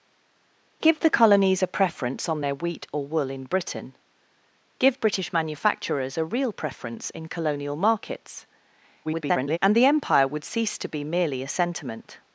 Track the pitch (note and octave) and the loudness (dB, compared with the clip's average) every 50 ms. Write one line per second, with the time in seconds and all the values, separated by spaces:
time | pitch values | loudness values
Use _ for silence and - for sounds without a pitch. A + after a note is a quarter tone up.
0 | _ _ _ _ _ _ _ _ _ _ _ _ _ _ _ _ - D#4 E4 - | _ _ _ _ _ _ _ _ _ _ _ _ _ _ _ _ 4 4 4 4
1 | - D#4 - - - G#3+ G3+ G3+ G3 F#3+ F#3+ F3+ F#3 - - - G3 E3+ - - | 2 2 6 6 6 6 8 6 6 4 4 2 0 -2 2 0 0 0 0 -4
2 | C3+ B2 C3+ - - - D#3+ D3+ D3 C#3+ C#3 C#3 E3+ F3 E3+ - - _ - D3+ | -4 -4 -4 -4 -4 -4 -2 -2 -2 -2 -2 -2 -4 -4 -4 -6 -10 _ -6 -6
3 | C#3 C#3+ D#3 D#3+ C#3+ C3 C3+ C3 C3 B2+ F3 F#3+ F3 - - A2+ A2 B2+ C3 _ | -4 -2 -2 -2 -2 -2 -4 -8 -4 -2 -2 -2 -2 -2 -8 -8 -8 -10 _ _
4 | _ _ _ _ _ _ _ _ _ _ _ _ _ _ _ _ - C4+ B3 _ | _ _ _ _ _ _ _ _ _ _ _ _ _ _ _ _ 2 2 4 _
5 | - G#3+ - - F3 - - E3 D#3+ D#3 D3+ - - - - - - - D#3 C#3 | 0 0 0 0 -6 -2 -2 -2 -2 -2 -6 0 0 0 0 0 -4 -2 -2 -2
6 | C3 C3+ - E3 D#3+ D#3+ G3+ B3+ C#4 A#3+ - - - C#3 A#2+ - - A#2 A#2 G#2+ | -2 -2 -2 -4 -2 -2 0 -2 -2 -2 -2 -4 -6 -6 -6 -6 -8 -8 -8 -8
7 | - - - E3 D#3+ D#3+ - F3 D#3+ D#3 D3 C#3+ C#3+ C#3+ C#3+ D#3 F#3 A3 A3+ G3+ | -10 -10 -10 -10 -10 -8 -6 -2 -2 -2 -2 -2 -4 -6 -4 0 2 2 2 0
8 | - - - - _ - - - - _ _ _ _ _ _ _ _ _ _ _ | -4 -10 -10 -10 _ -16 -18 -18 -18 _ _ _ _ _ _ _ _ _ _ _
9 | _ D#3 D#3 E3 D#3 C#3+ - C3+ C3+ C#3+ D#3 E3+ - G3+ G#3 A#3 B3 C4+ D4+ D4+ | _ -4 -4 -2 0 0 0 0 0 -2 0 2 2 4 4 6 6 4 4 2
10 | - - E3 C#3 C3+ C3+ C#3+ D3+ - - - A3+ A3+ G3 - - - E3 - D3 | 2 4 4 4 4 4 0 -6 -6 -4 -4 -2 -2 -2 -4 -6 -8 -6 -6 -6
11 | C#3+ D3+ E3 F3+ F3+ D3+ C3+ B2+ C3 C3 - - F3 F3 E3+ - D#3+ B2 A2+ A2+ | -4 -2 0 0 0 0 -2 -4 -6 -6 -2 -2 -2 -2 -2 -6 -6 -8 -8 -8
12 | - - - - _ _ | -12 -16 -20 -20 _ _